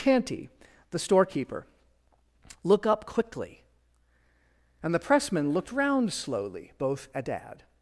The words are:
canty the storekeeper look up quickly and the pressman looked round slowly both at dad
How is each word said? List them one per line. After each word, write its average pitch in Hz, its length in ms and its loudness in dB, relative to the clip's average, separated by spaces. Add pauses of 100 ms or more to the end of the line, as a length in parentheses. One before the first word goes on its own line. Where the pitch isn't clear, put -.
canty 254 480 2 (400)
the 175 80 -6
storekeeper 185 680 2 (960)
look 202 220 4
up 214 180 2
quickly - 600 -6 (1160)
and 165 120 -2
the 165 40 0
pressman 160 540 2
looked 175 200 -2
round 269 420 0
slowly 101 640 -6
both 135 360 -2
at 139 140 -6
dad 113 380 -8 (180)